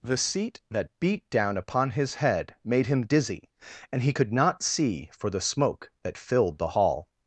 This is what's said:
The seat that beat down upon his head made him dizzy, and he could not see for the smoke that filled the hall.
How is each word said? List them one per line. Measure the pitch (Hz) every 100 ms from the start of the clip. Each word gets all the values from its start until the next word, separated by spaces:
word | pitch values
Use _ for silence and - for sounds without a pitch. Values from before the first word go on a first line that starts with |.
The | 117 127
seat | - 185 220 - _
that | 107 82 _
beat | 175 - _
down | 117 101 98
upon | - 127 135
his | 113 135
head | - 143 90 - -
made | 110 123 120
him | 135
dizzy, | 110 151 123 90 _ _ - - -
and | 131
he | 131
could | 135 113
not | 120 165 -
see | - - 139 80 87
for | - 104
the | 95
smoke | - - 135 - - _
that | - -
filled | - 127 92 76
the | 82
hall. | 107 95 67 - _